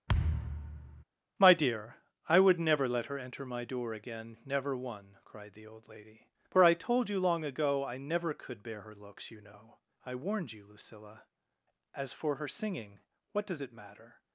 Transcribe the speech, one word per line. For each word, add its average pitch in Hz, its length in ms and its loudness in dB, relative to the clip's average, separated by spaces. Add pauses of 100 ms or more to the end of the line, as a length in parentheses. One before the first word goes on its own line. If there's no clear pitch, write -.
(1400)
"My 185 140 10
dear, 120 440 0 (300)
I 170 120 8
would 185 200 6
never 151 280 4
let 120 180 0
her 143 120 -6
enter 131 280 -10
my 123 180 -6
door 120 300 -4
again, 113 500 -10
never 135 320 0
one" 101 480 -8
cried 104 300 -14
the 107 140 -14
old 110 200 -16
lady;" 107 440 -18 (180)
for 185 140 8
I 170 100 10
told 240 360 0
you 196 100 0
long 170 240 2
ago 139 420 0
I 127 120 -6
never 160 360 -2
could 107 300 -10
bear 110 180 -8
her 107 140 -12
looks, 101 340 -12
you 107 100 -14
know 104 380 -20 (260)
I 127 120 -4
warned 170 360 -2
you, 104 140 -14
Lucilla. 104 600 -14 (680)
As 139 180 -2
for 147 240 0
her 143 120 -6
singing, 120 540 -6 (320)
what 208 120 0
does 147 160 -4
it 131 120 -6
matter? 107 500 -18 (140)